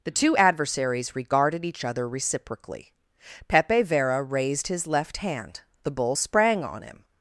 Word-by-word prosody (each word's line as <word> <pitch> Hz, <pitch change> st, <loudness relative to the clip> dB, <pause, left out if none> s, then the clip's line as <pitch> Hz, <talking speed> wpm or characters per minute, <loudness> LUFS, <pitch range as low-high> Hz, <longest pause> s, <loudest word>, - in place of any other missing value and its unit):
The -, -, -7 dB
two 310 Hz, +2 st, +3 dB
adversaries 135 Hz, -9 st, +2 dB
regarded 140 Hz, +6 st, +1 dB
each 170 Hz, -4 st, -7 dB
other 120 Hz, 0 st, -4 dB
reciprocally. 130 Hz, +2 st, -6 dB, 0.6 s
Pepe 225 Hz, +10 st, +5 dB
Vera 140 Hz, -, 0 dB
raised 135 Hz, +2 st, -2 dB
his 175 Hz, -3 st, -3 dB
left 150 Hz, 0 st, -2 dB
hand: 200 Hz, -1 st, -7 dB, 0.2 s
the 150 Hz, -, -4 dB
bull 130 Hz, -1 st, -2 dB
sprang 215 Hz, +5 st, +3 dB
on -, -, -10 dB
him. -, -, -20 dB
145 Hz, 150 wpm, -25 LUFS, 130-175 Hz, 0.6 s, Pepe